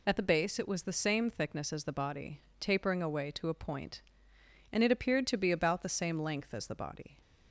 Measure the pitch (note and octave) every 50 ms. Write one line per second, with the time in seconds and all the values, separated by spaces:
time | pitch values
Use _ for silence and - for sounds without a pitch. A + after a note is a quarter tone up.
0 | _ G#3 F#3+ - G3 F3+ E3+ D#3 E3 G#3 - - - - G3 F3 - G3 F3 -
1 | - G#3 G#3 A3 A#3 A#3 - - D#3 - - D3 D3 - D#3+ D3+ D3 - C#3 -
2 | C#3 C#3+ D3 C#3+ - - D3+ - _ - _ _ - - G3 F#3+ - G3 F#3 F3+
3 | E3+ D#3 D3+ D3 C#3 D3 - - - E3 D#3+ - - - D3 C3+ - - - -
4 | _ - _ _ _ - - - - - - - - - - G#3+ A3+ A#3+ B3 A#3
5 | - B3+ B3+ C4+ C4 - - G3+ F#3+ F3+ F3 E3 F3 E3 F3 F3+ - F3 - -
6 | F3+ E3+ E3 D#3 D#3 D#3 D3+ C#3 C#3+ - - G#2+ - - - - - C#2 - -
7 | - - - - - _ - - - -